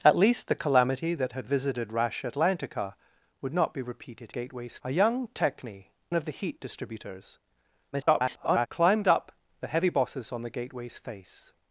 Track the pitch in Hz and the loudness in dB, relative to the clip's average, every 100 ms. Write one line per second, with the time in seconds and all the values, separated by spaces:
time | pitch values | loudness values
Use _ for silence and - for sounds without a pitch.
0 | 156 147 214 240 - 143 151 131 123 135 | 8 8 4 4 -2 -2 4 4 4 0
1 | 165 165 127 131 110 135 135 123 110 113 | -2 -2 -2 -4 -2 0 0 -4 -2 0
2 | 117 - 127 139 170 180 131 - 98 - | 0 -2 -6 0 0 0 -4 -4 -6 -8
3 | _ _ _ _ 135 165 156 143 120 117 | _ _ _ _ -4 0 0 -2 -8 -10
4 | - 110 113 123 123 123 120 - 131 147 | -14 -14 -10 -8 -8 -8 -10 -8 -4 2
5 | 214 240 247 - 156 - 120 98 98 _ | 2 2 -6 0 0 0 -12 -12 -18 _
6 | _ 170 151 - 190 - 127 - 110 110 | _ -2 -2 -6 -6 -6 -10 -8 -8 -8
7 | 104 95 - - _ _ _ _ _ 139 | -10 -12 -14 -20 _ _ _ _ _ 0
8 | 143 156 127 - - 170 120 - 170 214 | 4 4 2 -2 0 2 0 2 4 4
9 | 196 160 - _ _ _ - 127 180 147 | 4 2 0 _ _ _ -4 0 2 2
10 | 123 135 113 120 117 127 127 127 120 - | 0 -2 -6 -6 -6 -6 -6 -8 -10 -10
11 | - 101 92 - - _ _ | -12 -12 -14 -20 -20 _ _